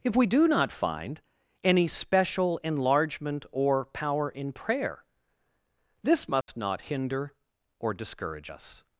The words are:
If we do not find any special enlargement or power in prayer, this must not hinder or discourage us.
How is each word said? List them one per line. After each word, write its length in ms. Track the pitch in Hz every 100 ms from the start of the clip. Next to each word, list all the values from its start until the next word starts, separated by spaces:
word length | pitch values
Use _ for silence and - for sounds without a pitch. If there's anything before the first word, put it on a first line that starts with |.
If 120 | 247
we 100 | 220
do 220 | 220 254 320
not 240 | 247 135
find 500 | - 87 78 87 151 _ _ _ _
any 240 | 190 180 170
special 680 | - - 190 185 - 180 170
enlargement 840 | 160 147 127 143 156 - 147 147 -
or 340 | 131 139 135
power 440 | 127 - 151 147 147
in 220 | 135 139
prayer, 540 | - - 262 202 76 _ _ _ _ _ _ _ _ _ _
this 260 | 226 330 -
must 260 | 135 -
not 280 | - 104 95
hinder 500 | - 139 131 135 143 _ _ _ _ _
or 140 | 113
discourage 560 | 98 110 - 87 78 73
us. 400 | 76 - - _